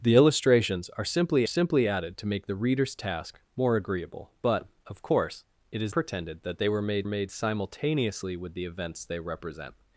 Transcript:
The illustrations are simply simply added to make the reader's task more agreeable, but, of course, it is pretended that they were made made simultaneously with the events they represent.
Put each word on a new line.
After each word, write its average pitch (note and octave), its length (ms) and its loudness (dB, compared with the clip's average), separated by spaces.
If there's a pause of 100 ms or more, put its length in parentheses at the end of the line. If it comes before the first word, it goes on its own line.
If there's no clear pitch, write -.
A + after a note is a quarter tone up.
The A#2 120 6
illustrations A#2+ 800 6
are G#2 80 -4
simply D#3+ 420 2
simply D#3 420 2
added F#2 300 -2
to G#2 100 -8
make G2+ 200 -2
the G2+ 80 -4
reader's C3 400 0
task F2 440 -8 (160)
more B2 220 2
agreeable, F2+ 540 -6 (100)
but, G#2+ 260 0 (200)
of - 140 -16
course, G#2 420 0 (280)
it G#2+ 100 -4
is G#2+ 120 -4
pretended E2+ 500 -4
that F2 160 -6
they G#2 100 2
were G#2 140 2
made G#2 260 -2
made G2+ 260 -4
simultaneously G#2+ 1040 -2
with F2 200 -10
the F2+ 100 -4
events E2+ 400 -8
they E2+ 140 -6
represent. D#2+ 560 -10 (220)